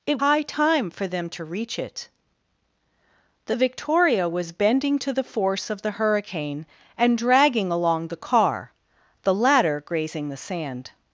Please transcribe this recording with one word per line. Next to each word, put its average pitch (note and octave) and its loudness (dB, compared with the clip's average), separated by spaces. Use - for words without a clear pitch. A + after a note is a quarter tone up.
It C#4+ 0
high D4 2
time D4+ 0
for G3 -6
them F3 -4
to E3+ -10
reach F#3+ -6
it. - -10
The A3 -2
Victoria B3+ 2
was E3+ -4
bending C4 2
to C#4 -4
the B3+ -2
force F#3+ -2
of G#3 -6
the G#3 -4
hurricane, F#3 -2
and A#3+ 2
dragging A#3+ 2
along E3 0
the E3 -8
car, D#3+ 0
the F#3+ 4
latter G#3 2
grazing D#3 -4
the C#3 -6
sand. C#3 -8